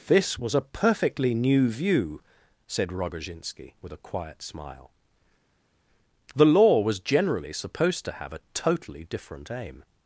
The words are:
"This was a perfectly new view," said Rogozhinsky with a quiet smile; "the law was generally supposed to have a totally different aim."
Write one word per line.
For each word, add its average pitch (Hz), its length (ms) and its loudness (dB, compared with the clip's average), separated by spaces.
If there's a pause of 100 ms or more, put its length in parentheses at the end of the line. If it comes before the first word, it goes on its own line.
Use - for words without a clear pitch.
"This - 320 4
was 120 160 -2
a 143 60 4
perfectly 143 720 0
new 131 360 4
view," 113 520 0 (460)
said 92 240 -2
Rogozhinsky 85 880 -8
with - 100 -12
a 90 60 -12
quiet 82 440 -10
smile; 69 500 -14 (1400)
"the 143 120 6
law 170 340 6
was 104 200 -2
generally 131 520 -2
supposed - 520 -4
to - 80 -8
have 71 200 -12
a 78 80 -12 (140)
totally 82 500 -2
different 76 460 -10
aim." 117 340 -10 (220)